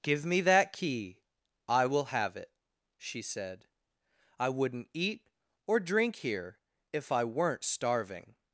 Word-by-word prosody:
"Give 145 Hz, +1 st, +1 dB
me 180 Hz, +2 st, +3 dB
that 195 Hz, +1 st, +7 dB
key: 120 Hz, -, -5 dB, 0.4 s
I 130 Hz, -, +5 dB
will 145 Hz, +2 st, +1 dB
have -, -, -1 dB
it!" -, -, -13 dB, 0.5 s
she 120 Hz, -, -8 dB
said. 95 Hz, -3 st, -8 dB, 0.7 s
"I 125 Hz, +1 st, +1 dB
wouldn't 130 Hz, -2 st, -3 dB
eat 190 Hz, +7 st, -2 dB, 0.4 s
or 220 Hz, +3 st, +4 dB
drink 220 Hz, +4 st, +1 dB
here, 90 Hz, 0 st, -5 dB, 0.3 s
if 150 Hz, -2 st, -5 dB
I 120 Hz, -, +3 dB
weren't 155 Hz, +9 st, -1 dB
starving." 110 Hz, -7 st, -2 dB
145 Hz, 140 wpm, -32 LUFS, 120-185 Hz, 0.7 s, that